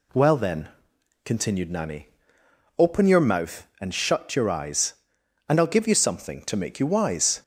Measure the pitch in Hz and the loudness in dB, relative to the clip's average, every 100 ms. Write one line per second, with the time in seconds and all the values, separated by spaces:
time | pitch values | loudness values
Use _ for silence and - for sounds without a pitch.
0 | _ 127 143 147 98 80 - _ _ _ | _ 2 4 4 0 -4 -8 _ _ _
1 | _ _ - 117 - 95 85 87 80 76 | _ _ -6 -4 -2 -4 -4 -6 -8 -10
2 | - _ _ _ _ _ _ - 170 170 | -14 _ _ _ _ _ _ 2 2 4
3 | 196 185 135 90 85 - - _ 95 - | 4 6 4 0 -2 -10 -20 _ -8 -6
4 | - 165 - 139 107 85 73 71 - - | -2 -2 -2 -2 0 -2 -4 -4 -4 -6
5 | _ _ _ _ - 156 165 220 220 208 | _ _ _ _ 0 2 4 0 2 2
6 | 120 90 - 69 - 104 85 - 139 208 | 0 -4 -10 -12 -6 -4 -4 -4 -2 0
7 | 180 85 - - | -2 0 -2 -2